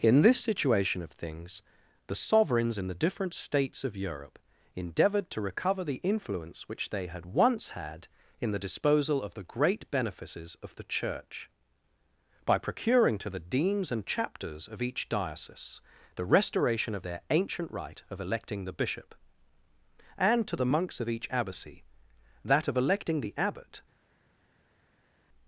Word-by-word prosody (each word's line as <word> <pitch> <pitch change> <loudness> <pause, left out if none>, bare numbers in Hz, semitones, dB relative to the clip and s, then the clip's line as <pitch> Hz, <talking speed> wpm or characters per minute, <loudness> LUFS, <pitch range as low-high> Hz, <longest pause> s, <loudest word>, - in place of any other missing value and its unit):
In 125 +7 +8
this 250 +3 +8
situation 115 - +2
of 80 - -11
things, 85 +4 -9 0.5
the 100 - -3
sovereigns 115 - +4
in 95 - -3
the 90 - -4
different 185 - -1
states 140 -3 0
of 130 -6 -3
Europe 85 -8 -7 0.4
endeavoured 170 - +2
to 110 - -4
recover 185 - -1
the 140 -6 -4
influence 105 - -3
which - - -4
they 100 -3 -3
had 90 0 -10
once 235 - +3
had 80 +2 -9 0.3
in 115 -3 -1
the 100 - -1
disposal 145 +7 +2
of 105 - -7
the 100 - -9
great - - 0
benefices 85 0 -3
of - - -11
the - - -12
church; - - -4 1.0
by - - +5
procuring 235 - +3
to 105 - -5
the 95 -2 -7
deans 175 - 0
and 110 -5 -2
chapters 80 +1 -4
of 110 +2 -9
each 125 0 -2
diocese 95 -9 -4 0.3
the 90 - -3
restoration 115 - +3
of 100 - -5
their 85 -1 -7
ancient 170 0 +1
right - - -8
of - - -9
electing 100 -2 -4
the 95 -2 -8
bishop; - - -3 1.0
and 225 +3 +4
to - - -2
the 125 0 +1
monks 160 +3 +1
of 120 - -3
each 115 -1 -2
abbacy - - -3 0.6
that 145 +3 +4
of 135 - 0
electing 160 +3 +2
the 105 -2 -5
abbot. - - -3
115 Hz, 155 wpm, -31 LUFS, -, 1.0 s, In